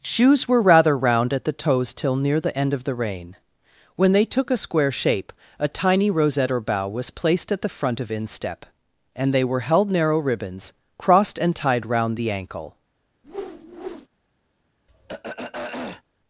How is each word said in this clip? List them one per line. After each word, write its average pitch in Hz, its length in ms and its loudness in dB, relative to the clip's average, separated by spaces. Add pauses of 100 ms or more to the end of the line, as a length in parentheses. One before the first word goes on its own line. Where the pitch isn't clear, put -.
Shoes 262 440 4
were 247 160 2
rather 160 340 6
round 120 340 2
at 135 140 -2
the 151 80 -2
toes 127 400 0
till 131 220 -2
near 143 260 0
the 160 160 -4
end 139 160 0
of 127 120 -6
the 131 100 -2
reign, 92 400 -6 (600)
when 185 180 4
they 202 120 4
took 254 240 -4
a 254 80 0
square 143 360 0
shape; 113 380 -2 (300)
a 147 80 -2
tiny 190 420 0
rosette 147 400 0
or 123 120 -2
bow 101 260 -2
was 113 220 -8
placed - 420 -2
at 196 80 -2
the 202 80 -4
front 127 320 -4
of 113 100 -8
instep, 107 540 -8 (500)
and 135 200 0
they 131 100 4
were 127 240 -2
held 196 220 4
narrow 160 280 2
ribbons, 104 540 -4 (240)
crossed 190 420 4
and 170 160 2
tied 123 300 0
round 113 320 0
the 113 140 -2
ankle. 92 480 -8 (3500)